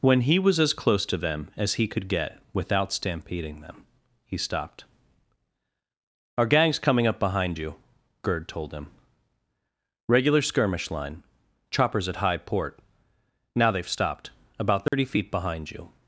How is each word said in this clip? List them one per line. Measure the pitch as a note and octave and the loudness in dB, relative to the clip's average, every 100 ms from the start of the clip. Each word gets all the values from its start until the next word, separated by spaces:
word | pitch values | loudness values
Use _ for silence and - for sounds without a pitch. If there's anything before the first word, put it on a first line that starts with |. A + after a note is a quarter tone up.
When | C3 B2+ | 6 4
he | B2 F3 | 4 4
was | F#3+ E3 | 4 4
as | D3+ | 0
close | - - G2+ | 2 2 2
to | - F2+ | 0 -2
them | E2 D2+ D#2 | -2 -4 -6
as | - G2+ | -4 -2
he | - A2 | 0 -2
could | A2+ F#2+ | -2 -2
get | F2+ D2+ - _ | -2 -2 -8 _
without | G2 E2+ G2 G2 | -4 0 0 0
stampeding | - G2 E2+ - F2+ D#2 D2+ | -4 -4 -6 -6 -6 -6 -10
them, | D#2 - _ _ _ _ | -16 -18 _ _ _ _
he | _ | _
stopped. | F#2 - E2 D2 - - _ _ _ _ _ _ _ _ _ _ _ _ _ _ - | -6 -4 -4 -6 -14 -20 _ _ _ _ _ _ _ _ _ _ _ _ _ _ -2
"Our | A#2 | 4
gang's | D3 E3 C#3+ | 4 4 2
coming | - B2 | 2 4
up | A#2 A2 | 2 2
behind | G2 F#2+ F2+ E2 | 0 2 0 -2
you," | D#2 D2+ _ _ _ _ | -6 -10 _ _ _ _
Gerd | - E2+ E2 | -2 -2 -4
told | E2+ D2+ | -8 -8
him. | D2+ D2+ - _ _ _ _ _ _ _ _ _ _ - | -10 -12 -18 _ _ _ _ _ _ _ _ _ _ 2
"Regular | B2 C3+ D3 | 4 4 2
skirmish | C#3 - G#2 F2 - | 2 0 0 0 -4
line; | D#2+ C#2+ E2 _ _ _ _ _ | -6 -8 -10 _ _ _ _ _
choppers | - B2+ A2 F2+ | 0 0 0 -4
at | - | -2
high | G2 E2+ | -2 -2
port. | - G2+ D2+ - _ _ _ _ _ _ _ | -2 -4 -4 -10 _ _ _ _ _ _ _
Now | A#2 A#2 | 0 2
they've | F#2+ E2+ | 0 -6
stopped, | - F2+ C#2+ - _ _ - | -4 -4 -4 -14 _ _ -4
about | G#2 G2 | 0 0
thirty | - C#3 C3 | 0 -2 0
feet | A2+ F#2+ | -2 -2
behind | F#2 F2+ E2 D2+ | -4 -4 -6 -10
you." | D#2 D#2+ _ | -14 -16 _